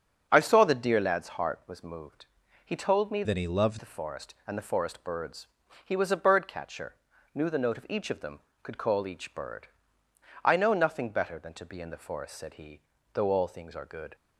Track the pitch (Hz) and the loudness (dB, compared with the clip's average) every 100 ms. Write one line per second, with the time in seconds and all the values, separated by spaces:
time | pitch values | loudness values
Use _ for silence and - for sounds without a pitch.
0 | _ _ _ 147 151 220 196 127 120 113 | _ _ _ 6 8 8 8 4 4 4
1 | 95 87 - - 82 - - 90 85 82 | 4 0 -4 -4 -2 -4 -12 -14 -10 -12
2 | 73 _ - _ _ _ _ 165 - 196 | -12 _ -20 _ _ _ _ -4 2 2
3 | 208 208 196 92 87 92 107 110 - - | 2 -2 -2 0 0 2 2 0 -14 -10
4 | 78 69 - - - 104 - 101 85 - | -8 -10 -14 -16 -10 -8 -2 -2 -2 -6
5 | - 82 80 - - _ _ - _ 190 | -8 -6 -8 -12 -20 _ _ -20 _ -2
6 | 185 185 190 190 - - 69 - 71 _ | 0 4 6 6 2 -12 -12 -12 -12 _
7 | _ _ _ 139 165 156 123 110 - 208 | _ _ _ -4 -2 0 0 -2 -6 -6
8 | - - 76 73 _ _ - - 117 101 | -6 -8 -8 -12 _ _ -12 -4 0 0
9 | 95 87 - - 65 55 - _ _ _ | -2 -10 -12 -8 -8 -10 -16 _ _ _
10 | _ _ - - - 170 214 196 160 - | _ _ -20 0 2 4 4 4 2 0
11 | 117 101 87 82 82 - 85 92 82 76 | -2 -2 -2 -6 -12 -14 -12 -10 -10 -10
12 | - 80 69 - 80 - 76 76 _ _ | -8 -8 -8 -12 -14 -14 -18 -18 _ _
13 | _ - 101 95 90 - 82 80 69 80 | _ -2 2 2 0 -6 -14 -14 -12 -12
14 | 78 - _ | -12 -16 _